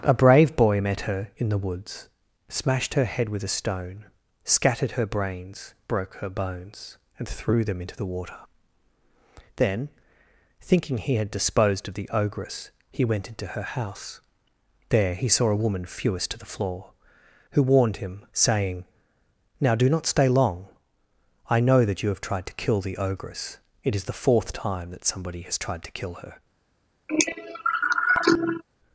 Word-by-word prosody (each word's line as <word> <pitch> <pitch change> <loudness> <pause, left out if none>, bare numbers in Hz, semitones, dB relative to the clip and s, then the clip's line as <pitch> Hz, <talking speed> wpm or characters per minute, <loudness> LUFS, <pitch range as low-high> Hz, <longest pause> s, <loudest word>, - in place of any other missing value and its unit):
A 140 - +5
brave 130 +4 +8
boy 105 -4 +5
met 100 0 -2
her 100 -1 -4
in 120 -3 -2
the 105 - +1
woods, 95 0 -7 0.4
smashed 130 -1 -1
her 140 -3 +3
head 120 +1 -2
with 105 -2 -5
a 95 - -5
stone, 95 -1 -4 0.4
scattered - - +4
her 115 - -1
brains, 95 -2 -6 0.2
broke 95 0 -3
her 100 - -7
bones, 95 +1 -8 0.2
and - - -7
threw 110 0 0
them 95 -4 -4
into 90 - -11
the 100 - -4
water. 90 -1 -8 1.2
Then, 120 +10 0 0.7
thinking 150 -10 +1
he 135 -4 -1
had 110 -2 -1
disposed 100 0 +2
of 95 - -13
the 100 - -7
ogress, 105 -2 -3 0.2
he - - -1
went 105 -5 -1
into 110 -4 -10
her - - -6
house. - - -7 0.7
There 95 -6 +2
he 125 - -2
saw 115 +1 +5
a 105 +1 +1
woman 100 -5 -1
fewest 90 +1 -3
to - - -5
the 115 - -17
floor, 95 -2 -7 0.6
who 145 - +4
warned 130 -5 +5
him, 95 +1 -10
saying, 95 -6 +2 0.7
"Now 115 - +3
do 125 +3 +4
not 160 0 +1
stay 140 -3 +4
long. 115 -8 +2 0.8
I 115 0 +4
know 125 0 +6
that 100 -2 -3
you 105 - +1
have 100 -1 -4
tried 95 -2 -4
to - - -10
kill 105 -5 0
the 95 -1 -7
ogress. 95 -1 -6 0.3
It - - 0
is 95 - -3
the - - -6
fourth - - +2
time 90 -3 -6
that 90 - -15
somebody 90 -2 -2
has 90 - -2
tried 85 -5 -6
to 80 - -12
kill 90 -3 -8
her. - - -16
100 Hz, 165 wpm, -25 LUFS, 95-115 Hz, 1.2 s, brave